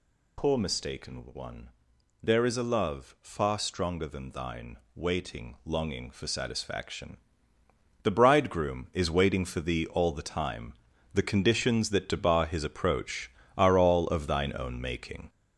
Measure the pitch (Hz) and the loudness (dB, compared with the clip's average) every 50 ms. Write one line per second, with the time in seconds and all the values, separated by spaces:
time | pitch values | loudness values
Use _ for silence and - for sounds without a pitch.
0 | _ _ _ _ _ _ _ - - 143 139 123 101 80 - - - 73 67 65 | _ _ _ _ _ _ _ -2 0 2 2 2 0 -2 -2 -4 -4 -6 -8 -8
1 | - - 64 62 60 64 - 67 64 60 58 57 57 60 _ _ _ _ _ _ | -10 -14 -14 -14 -16 -16 -14 -12 -12 -12 -12 -16 -18 -20 _ _ _ _ _ _
2 | _ _ _ _ - 104 113 117 120 123 113 127 120 120 120 110 92 80 71 67 | _ _ _ _ 0 2 2 4 4 2 0 -2 -2 0 0 0 0 -2 -4 -6
3 | 65 - - _ _ - - - 107 104 104 101 - - - - 92 87 90 82 | -12 -18 -20 _ _ -18 -4 0 0 0 0 -2 -4 -8 -4 -2 -2 -2 -2 -4
4 | 80 71 73 69 67 65 - 65 64 64 60 60 60 60 57 - _ _ _ - | -6 -8 -8 -10 -12 -10 -10 -10 -10 -8 -10 -12 -14 -16 -18 -18 _ _ _ -6
5 | 78 87 90 90 - - - 67 58 60 60 - _ 80 80 80 80 78 69 62 | -2 -2 -2 -2 -2 -6 -12 -12 -12 -12 -16 -16 _ -4 -2 -2 -2 -2 -6 -8
6 | 62 64 - - - - - - 65 60 - - - - - - - - - - | -12 -14 -14 -12 -8 -6 -6 -6 -6 -6 -6 -8 -8 -6 -8 -8 -8 -10 -12 -14
7 | - - - - _ _ _ _ _ _ _ _ _ _ _ _ _ _ _ _ | -12 -14 -16 -18 _ _ _ _ _ _ _ _ _ _ _ _ _ _ _ _
8 | _ 110 92 113 120 131 143 151 131 92 - 87 76 69 65 64 62 - _ 90 | _ 0 6 8 8 8 8 6 4 0 -4 -4 -4 -4 -4 -8 -12 -6 _ 0
9 | 90 82 80 90 95 98 90 95 90 - - 92 76 85 85 80 80 - - 90 | 0 2 4 4 4 6 4 2 -2 -2 -4 -4 -2 0 0 0 0 0 0 2
10 | 87 85 73 73 - - - 85 76 67 57 57 58 57 - _ _ _ _ _ | 2 2 0 -4 -10 -6 -6 -4 -4 -4 -6 -8 -12 -14 -16 _ _ _ _ _
11 | _ _ - 98 95 - - 101 90 113 110 - - 127 117 113 107 - 98 92 | _ _ -2 -2 0 2 2 4 4 4 4 4 2 2 2 2 2 2 0 0
12 | - - - 78 - 90 82 82 80 78 87 80 73 73 - - - 90 73 60 | 0 0 -4 0 2 4 4 4 2 0 -2 -4 -4 -6 -6 -2 0 0 0 0
13 | - - - - - - _ - - _ _ - 95 95 92 92 90 87 87 87 | -4 -8 -10 -10 -10 -12 _ -20 -20 _ _ 4 4 6 8 8 8 6 6 4
14 | 85 - - 82 71 73 76 71 71 69 - - 64 62 62 62 62 64 62 62 | 2 0 -2 -2 -2 -2 -2 0 -2 -2 -4 -6 -8 -8 -8 -6 -6 -6 -8 -8
15 | - - - - - - _ _ _ _ _ | -10 -14 -14 -14 -14 -18 _ _ _ _ _